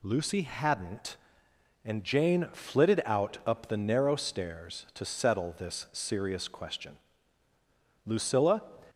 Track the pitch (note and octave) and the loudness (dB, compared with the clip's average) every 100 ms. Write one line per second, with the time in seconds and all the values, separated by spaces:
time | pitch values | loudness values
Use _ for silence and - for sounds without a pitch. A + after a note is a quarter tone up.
0 | G2 A#2+ - G3+ D3 - D3+ C#3 F2 G2 | 0 0 0 -2 -2 -2 0 0 -2 -10
1 | - - _ _ _ _ _ _ A2 G#2+ | -12 -16 _ _ _ _ _ _ -6 -6
2 | F#2 C3+ E3 F3 E3+ - - B2+ E3+ G3 | 0 2 4 2 0 -8 0 4 6 6
3 | A2 G#2+ G2+ - - A2+ - G#2+ G#2 A#2+ | 2 0 0 -2 -2 -2 -2 -2 2 2
4 | C#3 D3 - - F2 E2 E2 - - - | 2 0 -2 -4 -6 -8 -14 -16 -16 -10
5 | F#2+ - B2 G2+ F2 E2+ F2 - - - | -8 0 2 2 -2 -8 -10 -10 -12 -10
6 | - G#2 G2 F#2 - - E2 - - D2 | -4 -2 -2 -4 -6 -10 -10 -10 -14 -20
7 | _ _ _ _ _ _ _ _ _ _ | _ _ _ _ _ _ _ _ _ _
8 | G#2 A2 - C3 D#3 G#3 - - - | -4 -2 2 4 4 2 -2 -20 -20